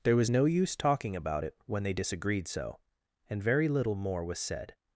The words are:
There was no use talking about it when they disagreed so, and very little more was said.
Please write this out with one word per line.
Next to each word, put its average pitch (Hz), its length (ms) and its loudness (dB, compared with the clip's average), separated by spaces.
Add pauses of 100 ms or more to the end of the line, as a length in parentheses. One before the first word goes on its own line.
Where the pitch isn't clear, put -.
There 117 120 6
was 120 160 4
no 123 160 4
use 175 320 2
talking 143 380 0
about 78 300 -2
it 78 120 -6 (100)
when 104 180 -2
they 98 100 0
disagreed 95 540 -2
so, - 320 -6 (500)
and 101 120 -4
very 131 260 4
little 127 280 2
more 98 280 -2
was 85 160 -6
said. - 360 -8 (200)